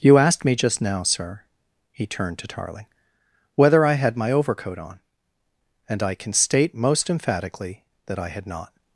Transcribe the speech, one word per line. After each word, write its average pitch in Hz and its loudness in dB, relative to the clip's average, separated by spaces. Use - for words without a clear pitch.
You 139 10
asked 147 2
me 127 2
just - -2
now, 98 -4
sir," 90 -6
he 107 -8
turned 87 -6
to - -16
Tarling, 90 -12
"whether 147 6
I 147 2
had 131 0
my 117 -2
overcoat 131 -2
on, 80 -16
and 104 -4
I 95 -2
can - -10
state - 2
most 131 0
emphatically 98 -6
that 95 -6
I 87 -8
had 95 -12
not. 85 -12